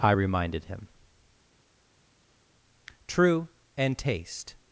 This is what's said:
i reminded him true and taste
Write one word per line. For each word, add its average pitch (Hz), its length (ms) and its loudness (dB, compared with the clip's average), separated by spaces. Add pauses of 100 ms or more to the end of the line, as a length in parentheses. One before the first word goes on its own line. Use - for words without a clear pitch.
i 107 100 6
reminded 92 540 0
him 95 240 -14 (2250)
true 170 440 2 (260)
and 135 220 0
taste - 560 -6 (180)